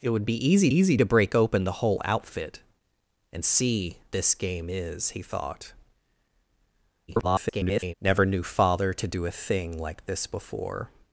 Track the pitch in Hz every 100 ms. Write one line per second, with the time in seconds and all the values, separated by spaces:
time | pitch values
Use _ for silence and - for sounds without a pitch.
0 | 123 113 107 113 135 196 170 160 190 127
1 | 110 117 101 117 110 101 92 - 113 98
2 | - 110 - 90 78 - _ _ _ _
3 | _ _ _ 87 - - 127 110 87 -
4 | _ 95 - - 95 90 85 92 85 87
5 | - - - - 71 - - - _ _
6 | _ _ _ _ _ _ _ _ _ _
7 | - 98 92 92 - 104 90 95 90 85
8 | 95 95 98 95 85 - 95 90 95 90
9 | 98 92 85 - - 98 85 82 80 -
10 | - 95 - 104 - 104 92 95 113 _
11 | _